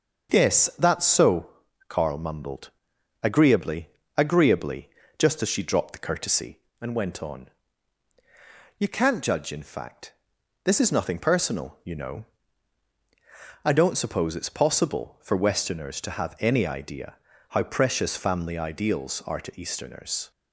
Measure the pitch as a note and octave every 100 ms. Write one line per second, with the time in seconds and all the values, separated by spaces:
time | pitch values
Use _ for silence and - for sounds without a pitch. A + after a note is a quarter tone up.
0 | _ _ _ A3 B2 - - - E3+ E3
1 | - - C#3+ F2 - _ _ _ _ -
2 | D#2+ D2+ E2 D#2 C#2 C2+ - _ _ _
3 | _ _ A2+ G#2+ D3+ G#2+ E2 D#2+ E2 _
4 | _ - D3+ F3 C#3+ F2+ D2 C2+ - _
5 | _ _ D#3 - A2 - E2+ F#2 - -
6 | - E2 - - A1+ - _ _ A#2 A#2
7 | F#2+ E2 D2+ C2+ C2 _ _ _ _ _
8 | _ _ _ _ - - - _ G3+ -
9 | B3+ G#3+ B2 E2+ - D2+ D2 - B1 _
10 | - _ _ _ _ _ - - A#3 C3+
11 | - E2 - F3+ - G#2 C2 - - D#2
12 | C2 E2 A2 _ _ _ _ _ _ _
13 | _ _ _ - - - D3 C#3+ F3+ -
14 | A2 G2 E2 E2 - - D3+ - D#3 C#2+
15 | A#1 _ - F#2+ G2+ G2+ - E2 C#2 -
16 | - F2+ E2 - A2 C3 E2+ C#2 C#2 C#2
17 | C2+ - _ _ _ G#2 F#2 - C3 -
18 | F2+ - G2 F2+ E2+ E2+ D#2+ D#2+ G#2+ E2
19 | C2+ - - D#2 - - F2 - B1+ A#1
20 | - - - _ _